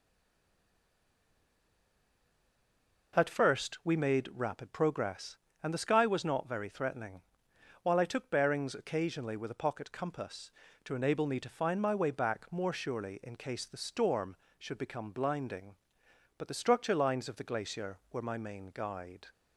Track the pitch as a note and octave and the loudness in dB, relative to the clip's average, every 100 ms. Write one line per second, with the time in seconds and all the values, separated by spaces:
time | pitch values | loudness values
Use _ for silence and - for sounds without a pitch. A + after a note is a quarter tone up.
0 | _ _ _ _ _ _ _ _ _ _ | _ _ _ _ _ _ _ _ _ _
1 | _ _ _ _ _ _ _ _ _ _ | _ _ _ _ _ _ _ _ _ _
2 | _ _ _ _ _ _ _ _ _ _ | _ _ _ _ _ _ _ _ _ _
3 | _ - E3 - G3+ C3 - - E3+ D#3+ | _ 2 2 6 4 4 -2 -4 0 2
4 | C#3+ C3+ C3 - A#2 - - - D#3 C#3 | 4 4 2 -4 -4 -4 -12 2 2 4
5 | G#2 F#2 - - _ _ D#3 D#3+ - A3 | -2 -2 -12 -16 _ _ -6 -4 4 4
6 | A#3 F#3 E3 C3+ - A#2 G#2 - C3 B2 | 6 2 2 0 0 -4 -4 -4 -4 -4
7 | G#2+ F#2 _ _ _ _ - - F3+ F3 | -10 -12 _ _ _ _ -20 -4 4 4
8 | F3 C4 - D3 C#3+ C#3+ C3+ - - D#3 | 4 0 2 4 4 4 0 -6 -4 0
9 | E3 D3+ A#2 G#2+ A2 G#2 D3+ - - - | 0 -2 -4 -4 -6 -2 -2 -2 -14 -8
10 | F3+ - G2 - - - - - - C3 | -8 -6 -10 -10 -16 -20 -20 -20 -6 0
11 | C3 D3+ D3+ B2+ B2 - D#3+ F#3 G#3 G#3 | 2 4 2 0 -4 -2 0 2 2 2
12 | D#3+ C3 A#2 A2 - F3 F3+ - D3 A#2 | 0 2 0 0 -4 -2 -2 -2 -4 -4
13 | G2 F#2+ B2 A#2 C#3 A#2+ - - - - | -4 -8 -10 -10 -6 -6 -8 -10 -8 0
14 | G#3+ A#2+ F#2+ F#2 _ _ - B2 B2 B2+ | 2 2 0 -8 _ _ -10 -6 -6 -6
15 | G#2+ G2 C3+ D3 B2+ G2 G2 G2+ _ _ | -8 -2 0 0 -4 -8 -10 -20 _ _
16 | _ _ _ _ - - - A#3+ - F3 | _ _ _ _ -10 -2 4 4 4 4
17 | C3+ C3 B2 A2+ - A#2+ G2+ - G2+ F#2+ | 4 2 -4 -10 -6 -4 -4 -6 -8 -10
18 | _ B2+ A#2 A#2 G#2+ G2+ F#2+ G#2 G#2 F#2 | _ -6 -4 -6 -6 -10 -12 -6 -6 -6
19 | F2+ F#2 - _ _ | -10 -14 -18 _ _